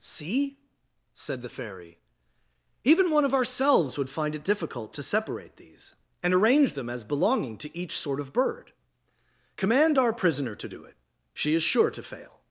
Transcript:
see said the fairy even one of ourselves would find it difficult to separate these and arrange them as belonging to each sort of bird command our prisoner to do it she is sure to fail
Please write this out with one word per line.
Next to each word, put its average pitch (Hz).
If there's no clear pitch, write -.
see 254
said 127
the 123
fairy 95
even 320
one 302
of 269
ourselves 247
would 131
find 151
it 151
difficult 151
to 147
separate 131
these -
and 180
arrange 226
them 123
as 120
belonging 147
to -
each 175
sort 139
of 139
bird 240
command 277
our 240
prisoner 135
to 113
do 90
it -
she 156
is 165
sure 196
to 117
fail -